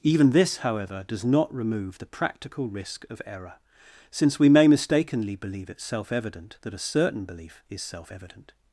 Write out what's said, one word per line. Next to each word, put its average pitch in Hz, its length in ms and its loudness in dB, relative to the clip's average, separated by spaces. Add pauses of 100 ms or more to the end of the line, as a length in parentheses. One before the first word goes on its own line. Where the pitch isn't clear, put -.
Even 151 280 6
this, 170 260 2
however, 98 500 -6
does 110 160 -8
not 131 300 0
remove 110 460 -6
the 113 60 -12
practical - 640 -8
risk 98 420 -12
of 113 160 -14
error, 95 280 -14 (560)
since - 300 0
we 143 100 8
may 151 180 10
mistakenly 143 680 2
believe 95 340 -10
it 87 100 -16
self - 320 -8
evident 110 500 -8
that 110 120 -12
a 95 60 -14
certain 151 440 -2
belief 85 460 -16
is 101 140 -12
self 85 300 -14
evident. 92 420 -20 (200)